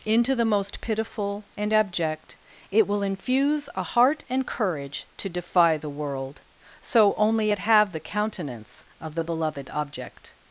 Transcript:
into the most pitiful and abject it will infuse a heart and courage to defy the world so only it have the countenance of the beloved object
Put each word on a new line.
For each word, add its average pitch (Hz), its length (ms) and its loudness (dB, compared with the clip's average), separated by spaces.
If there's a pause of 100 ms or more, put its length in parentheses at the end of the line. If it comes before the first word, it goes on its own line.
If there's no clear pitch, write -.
into 233 320 2
the 233 100 2
most 202 360 0
pitiful 208 640 -4 (120)
and 208 160 0
abject 180 640 -2 (340)
it 196 160 4
will 202 140 0
infuse 269 760 0
a 190 80 -4
heart 262 460 2
and 262 180 -2
courage 147 600 -4 (100)
to 190 120 -6
defy 170 480 2
the 151 120 -6
world 143 520 -6 (380)
so 208 360 4
only 214 360 2
it 202 100 2
have 208 320 4
the 165 80 -4
countenance 156 880 -6 (140)
of 156 140 -8
the 160 100 -2
beloved 160 460 -4
object - 680 -8 (140)